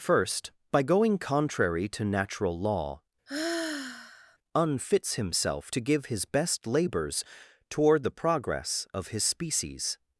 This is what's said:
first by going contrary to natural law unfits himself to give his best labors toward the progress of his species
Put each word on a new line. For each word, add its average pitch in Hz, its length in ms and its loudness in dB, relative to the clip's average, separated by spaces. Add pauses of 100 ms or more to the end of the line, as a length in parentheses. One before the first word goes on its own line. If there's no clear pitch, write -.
first - 500 0 (200)
by 143 100 4
going 196 380 4
contrary 107 680 2
to - 140 -6
natural 98 560 0
law 87 440 -2 (1500)
unfits 160 580 0
himself 85 580 -2
to 127 100 -2
give 139 240 0
his 107 180 -4
best - 420 -2
labors 113 600 -2 (440)
toward 151 380 4
the 104 80 0
progress 113 840 -2
of 92 140 -6
his 107 160 -4
species - 760 -4 (220)